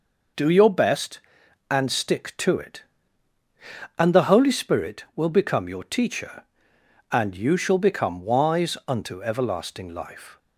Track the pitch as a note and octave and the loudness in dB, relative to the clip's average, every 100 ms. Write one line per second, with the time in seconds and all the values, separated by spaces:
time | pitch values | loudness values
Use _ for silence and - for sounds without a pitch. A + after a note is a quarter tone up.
0 | _ _ _ - D3 F3 G#3+ F3+ G#2+ C#3 | _ _ _ -2 4 6 6 6 2 2
1 | - - _ _ _ _ _ C#3 C3+ - | -4 -14 _ _ _ _ _ 0 0 -4
2 | - D#3+ - - - A#2+ C#2+ - _ _ | -2 -4 -4 -4 -2 -2 -4 -18 _ _
3 | _ _ _ _ _ _ - - - - | _ _ _ _ _ _ -20 -18 -16 0
4 | E3+ F3 C#3 G#3 C#4 - - C3+ F2 - | 4 4 6 4 4 -2 -2 -2 -2 -12
5 | - - E3 F3+ - A#2+ F2 F#2 - - | -14 -6 0 0 0 -4 -4 -10 -6 -2
6 | A3+ - - - _ _ _ _ _ _ | -2 -4 -10 -16 _ _ _ _ _ _
7 | _ B2+ G#2 F#2 A#2 F3 - F#3+ F#3+ - | _ -2 -2 -4 -2 0 0 2 2 0
8 | G#2 F2+ F#2 B2 D#3 E3 E3+ - - A#2+ | -4 -4 0 2 2 0 -2 -6 -4 -4
9 | - F#2 A2 A2 B2 F2 - - F2+ E2+ | -4 -8 -6 -4 -4 -4 -8 -12 -12 -10
10 | D#2 - - - _ | -12 -14 -20 -20 _